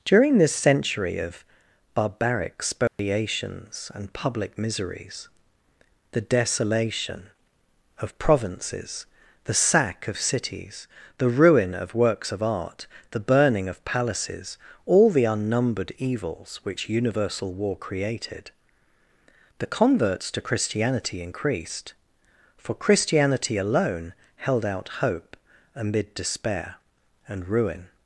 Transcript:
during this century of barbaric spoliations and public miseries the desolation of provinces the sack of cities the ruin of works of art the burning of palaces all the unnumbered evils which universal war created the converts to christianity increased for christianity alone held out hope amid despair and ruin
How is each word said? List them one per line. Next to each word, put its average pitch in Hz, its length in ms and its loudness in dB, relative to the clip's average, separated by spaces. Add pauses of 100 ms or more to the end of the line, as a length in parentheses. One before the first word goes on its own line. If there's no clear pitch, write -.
during 254 360 6
this 156 160 6
century 104 640 2
of 87 240 -8 (500)
barbaric 107 640 -2
spoliations 101 1300 -4
and 101 200 -10
public 117 440 -4
miseries 95 720 -8 (840)
the 117 100 -2
desolation 110 1080 -2 (720)
of - 180 -8
provinces - 880 0 (400)
the 113 80 -4
sack - 540 2
of 101 120 -6
cities - 680 -6 (320)
the 127 100 2
ruin 120 460 6
of 92 180 -6
works 113 380 2
of 98 100 -4
art 98 460 -4 (240)
the 117 80 -6
burning 123 480 4
of 90 180 -10
palaces 92 720 -6 (300)
all 202 240 8
the 139 140 6
unnumbered 110 760 0
evils 101 640 -6
which - 260 -6
universal 107 640 -2
war 98 240 -4
created 98 720 -8 (1120)
the - 80 -4
converts 175 640 2
to - 100 -6
christianity 110 800 -2
increased 87 720 -6 (640)
for - 160 -8
christianity 143 840 2
alone 98 580 -2 (220)
held 120 280 0
out 95 240 -4
hope - 480 -4 (380)
amid 104 400 -2
despair 92 640 -6 (500)
and 95 200 -8
ruin 92 440 -2 (140)